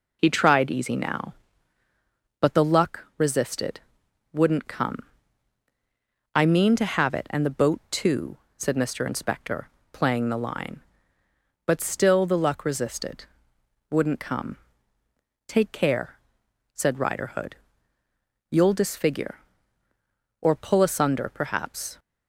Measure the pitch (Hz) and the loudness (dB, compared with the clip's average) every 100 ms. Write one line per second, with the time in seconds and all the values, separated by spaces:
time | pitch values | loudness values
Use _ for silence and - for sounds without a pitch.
0 | _ _ 160 - 165 139 135 127 123 120 | _ _ 0 4 4 4 2 -4 -4 -4
1 | - - - - _ _ _ _ _ _ | -4 -6 -10 -16 _ _ _ _ _ _
2 | _ _ _ _ 147 165 156 160 170 - | _ _ _ _ 2 4 4 4 2 -6
3 | - - 151 139 120 - - - _ _ | -20 -2 0 0 -2 -4 -8 -10 _ _
4 | _ _ _ 151 160 156 - - 127 - | _ _ _ 0 2 2 -4 -4 -4 -4
5 | - _ _ _ _ _ _ _ _ _ | -14 _ _ _ _ _ _ _ _ _
6 | _ _ _ 151 156 170 202 226 202 - | _ _ _ 2 4 4 4 2 0 0
7 | 139 - - 147 147 135 143 165 _ - | 0 -2 -4 -2 -2 2 2 2 _ -2
8 | 185 131 76 - _ _ - 131 123 - | -2 -2 -6 -14 _ _ -4 -2 -2 -4
9 | 131 123 - - - - - _ _ - | -6 -4 -6 -6 -6 -8 -10 _ _ -2
10 | 139 120 117 117 120 50 50 50 _ _ | 0 0 -2 -4 -6 -8 -10 -14 _ _
11 | _ _ _ _ _ _ - 165 - - | _ _ _ _ _ _ -2 -2 -2 2
12 | 190 185 185 180 156 143 151 135 117 - | 4 4 4 2 0 -2 -6 -4 -6 -6
13 | - - - _ _ _ _ _ _ 156 | -10 -12 -20 _ _ _ _ _ _ 0
14 | 151 - - 127 - - _ _ _ _ | 0 -4 -6 -6 -6 -14 _ _ _ _
15 | _ _ _ _ - 226 208 - 160 123 | _ _ _ _ -2 0 0 0 0 0
16 | 123 _ _ _ _ _ _ - 143 131 | -4 _ _ _ _ _ _ -2 -2 0
17 | 139 - - - - - _ _ _ _ | -4 -4 -8 -8 -10 -14 _ _ _ _
18 | _ _ _ _ _ 160 185 202 196 - | _ _ _ _ _ 2 4 2 -2 0
19 | 160 143 - - _ _ _ _ _ _ | -2 -2 -10 -12 _ _ _ _ _ _
20 | _ _ _ _ 160 151 - 196 190 - | _ _ _ _ 0 0 0 2 2 2
21 | 143 127 - - 147 85 - - - - | 0 0 -4 -6 -4 -4 -6 -10 -14 -14
22 | _ _ | _ _